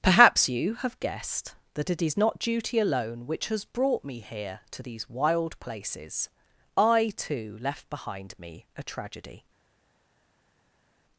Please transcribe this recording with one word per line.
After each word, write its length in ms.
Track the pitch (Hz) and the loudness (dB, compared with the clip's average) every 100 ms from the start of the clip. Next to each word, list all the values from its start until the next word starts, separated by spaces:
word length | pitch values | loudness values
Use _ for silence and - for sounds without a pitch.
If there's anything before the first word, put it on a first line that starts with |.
Perhaps 480 | - 180 240 - - | 6 10 10 8 0
you 260 | 123 170 | 0 -2
have 240 | 226 247 - | -2 -6 -4
guessed 540 | 95 98 - - - - _ | -6 -4 -6 -6 -8 -20 _
that 140 | - 147 | -4 -2
it 120 | 170 | 0
is 160 | 160 202 | 0 2
not 220 | 214 - | 2 2
duty 400 | - 233 - 233 | 0 0 2 2
alone 480 | 208 131 113 120 120 | 2 2 -2 -6 -6
which 220 | 160 - | -4 -2
has 160 | 214 | -4
brought 380 | - - 269 262 | -4 0 2 2
me 160 | 147 120 | -2 -10
here 420 | 104 110 101 95 _ | -8 -6 -6 -8 _
to 100 | - | -12
these 300 | 127 113 - | -10 -10 -10
wild 500 | 117 151 170 165 - | 0 2 2 -2 -6
places. 680 | - 113 - - 78 - - _ _ _ _ - | -10 -8 -8 -8 -6 -6 -6 _ _ _ _ 4
I, 360 | 220 226 226 - | 6 4 2 -2
too, 420 | - 135 110 107 | -4 -4 -4 -4
left 300 | 127 139 - | -4 -4 -10
behind 440 | 139 - 98 95 - | -8 -6 -8 -10 -12
me 280 | 85 78 _ - | -12 -12 _ -12
a 60 | |
tragedy." 640 | - - 104 - - 85 _ _ _ _ _ _ _ _ _ _ _ _ _ _ _ _ _ | -8 -8 -8 -10 -14 -16 _ _ _ _ _ _ _ _ _ _ _ _ _ _ _ _ _